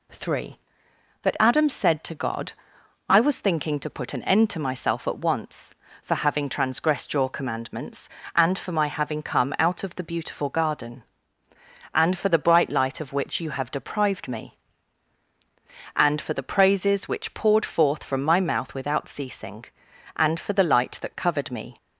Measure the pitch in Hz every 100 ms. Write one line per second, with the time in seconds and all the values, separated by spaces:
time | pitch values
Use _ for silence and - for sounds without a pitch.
0 | _ - - 139 123 - _ _ _ _
1 | _ _ - - 170 294 311 - 180 156
2 | - 156 120 - 175 - _ _ _ _
3 | - 196 262 277 202 165 160 147 147 -
4 | 123 127 - 208 220 165 139 127 - 120
5 | - - 165 127 - - - _ _ -
6 | - 160 147 147 143 - 131 127 160 143
7 | - 147 131 - 131 113 117 117 151 -
8 | - - - - 165 185 - 165 147 151
9 | 147 151 - 143 127 - 165 185 185 -
10 | 165 165 - - 143 165 160 147 120 117
11 | - _ _ _ _ _ - - - -
12 | 165 180 196 165 170 170 - 143 131 -
13 | 143 139 - - 160 135 127 135 - -
14 | 208 190 - 117 110 _ _ _ _ _
15 | _ _ _ _ _ _ _ - - -
16 | 147 151 - 151 - - 196 196 202 202
17 | - 131 - - 214 214 - - 147 156
18 | - 135 147 175 180 117 135 135 139 147
19 | - - 131 - 107 104 - _ _ -
20 | - - 151 165 - 196 175 123 127 -
21 | - - 180 151 - 117 120 - _